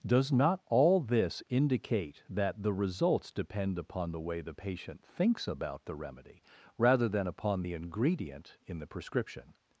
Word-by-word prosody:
Does 130 +4 +4
not 160 +8 +4
all 150 +11 +6
this 120 -7 0
indicate 125 - 0
that 100 +1 -2
the 105 0 +1
results 95 -2 +1
depend 95 -2 -3
upon 85 +1 -5
the 80 - -6
way 85 +1 -4
the 80 -1 -10
patient 95 +1 -9
thinks 225 +6 +1
about - - -6
the - - -8
remedy, 65 -1 -13 0.4
rather 120 0 +6
than 100 -2 -1
upon 95 +1 -2
the 90 0 -5
ingredient 85 - -3
in 85 - -7
the 75 - -9
prescription? - - -6
100 Hz, 160 wpm, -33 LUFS, 85-125 Hz, 0.4 s, all